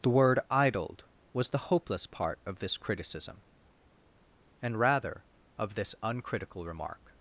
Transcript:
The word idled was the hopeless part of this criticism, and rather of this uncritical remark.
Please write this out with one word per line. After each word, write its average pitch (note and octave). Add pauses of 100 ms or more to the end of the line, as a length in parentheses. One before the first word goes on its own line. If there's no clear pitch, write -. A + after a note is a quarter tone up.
The C3
word B2+ (100)
idled B2+ (280)
was B2+
the -
hopeless C#3+
part -
of G2
this -
criticism, - (1200)
and A#2
rather C3+ (340)
of G#2
this G2+
uncritical A2
remark. E2